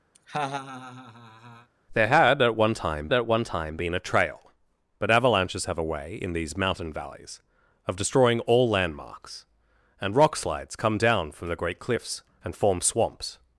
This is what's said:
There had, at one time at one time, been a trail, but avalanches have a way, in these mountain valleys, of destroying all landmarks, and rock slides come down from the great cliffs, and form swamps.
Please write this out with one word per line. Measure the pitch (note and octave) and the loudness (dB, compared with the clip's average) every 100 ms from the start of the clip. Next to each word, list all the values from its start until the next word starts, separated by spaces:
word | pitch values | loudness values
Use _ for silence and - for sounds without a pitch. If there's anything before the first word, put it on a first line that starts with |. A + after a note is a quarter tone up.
| _ _ _ D3+ C#3 C#3 C3+ B2+ B2+ B2+ B2 A#2 A#2 A2+ A#2+ A#2 _ _ _ | _ _ _ -6 -4 -6 -10 -16 -18 -18 -20 -20 -20 -20 -20 -20 _ _ _
There | A#2 A2 | 0 4
had, | D3+ B2 C#3+ | 6 6 6
at | A#2+ | 2
one | A2 A2 A2 | 4 2 2
time | E2+ D2+ D2+ | -2 -4 0
at | B2+ | 0
one | A#2 A2+ A#2 | 2 0 0
time, | F2 D#2 D#2 | -4 -6 -6
been | F2 | -4
a | F2+ | -4
trail, | - G#2+ E2 A#1 _ _ _ _ _ _ | 0 2 2 -4 _ _ _ _ _ _
but | G2+ | 2
avalanches | A#2 B2+ G2+ F2+ F#2+ - | 4 6 2 0 -4 -6
have | E2+ | -4
a | |
way, | D#2+ D2+ D2+ G#2 | -4 -6 -8 -8
in | F#2 | -6
these | E2 D#2 E2 | -4 -4 -2
mountain | F#2+ F2+ E2+ | -2 -2 -6
valleys, | D2+ C#2+ C2+ - - _ _ _ _ - | -10 -12 -14 -20 -20 _ _ _ _ -10
of | F#2+ | -6
destroying | G2 C3+ B2 A#2 | 0 4 4 4
all | - A#2+ B2 | 2 4 4
landmarks, | G2 F2 D2 B1 - - - _ _ _ _ _ _ | 2 0 -4 -14 -18 -18 -20 _ _ _ _ _ _
and | G2 A2+ | -2 4
rock | D3+ - | 2 2
slides | F2+ D2+ C#2 - | -6 -6 -8 -4
come | A2 G#2+ | -2 2
down | A2+ A2 D2+ | 2 2 -2
from | - E2+ | -8 -8
the | E2+ | -4
great | E2+ F#2 | -4 -6
cliffs, | - A#2 - - _ _ | -4 -6 -6 -12 _ _
and | - | -12
form | - G#2 F2+ | 0 0 2
swamps. | - A#2 F#2 - - - _ | -2 0 -2 -4 -16 -16 _